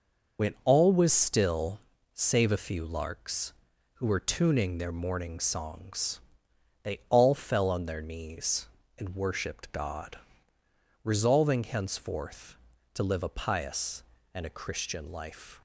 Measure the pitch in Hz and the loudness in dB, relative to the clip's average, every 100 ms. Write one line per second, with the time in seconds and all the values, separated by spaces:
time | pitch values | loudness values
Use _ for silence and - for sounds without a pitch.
0 | _ _ _ - 104 - - 143 180 180 | _ _ _ -2 -2 0 4 6 8 6
1 | 170 - - 113 92 80 82 101 _ _ | 6 6 4 4 2 2 -2 -6 _ _
2 | _ - - 123 113 104 - 90 80 80 | _ -2 2 4 4 2 -2 -6 -4 -4
3 | 73 - - - - _ _ _ _ _ | -6 -8 -6 -4 -4 _ _ _ _ _
4 | 113 95 - - 170 139 95 85 87 85 | 0 0 0 2 2 4 0 -2 -4 -4
5 | 87 90 85 82 - 85 78 82 95 - | -4 -4 -6 -2 -2 -2 -6 -12 -12 -6
6 | - - - _ _ _ _ _ 107 104 | -6 -6 -14 _ _ _ _ _ -8 -8
7 | _ 123 127 143 - 110 95 90 82 80 | _ 6 6 4 -2 0 2 0 -2 -6
8 | 78 82 80 82 - - - _ _ - | -8 -10 -12 -6 -4 -4 -6 _ _ -10
9 | 95 95 95 92 - - - 80 73 76 | -8 -4 -4 -4 -6 -10 -10 -6 -6 -6
10 | - - _ _ _ _ _ _ _ _ | -10 -16 _ _ _ _ _ _ _ _
11 | 110 107 113 143 151 127 110 113 95 - | -2 2 4 4 4 0 0 -4 -2 -4
12 | - 82 73 - - - - _ _ - | -4 -6 -6 -12 -20 -20 -20 _ _ -4
13 | 98 92 82 - - 95 71 - - - | 0 0 -2 -4 -2 -2 -2 -6 -6 -8
14 | - _ _ 92 80 - - 92 - 85 | -16 _ _ -10 -10 -8 -8 -6 -6 -8
15 | 76 82 78 - - - | -8 -10 -12 -14 -20 -20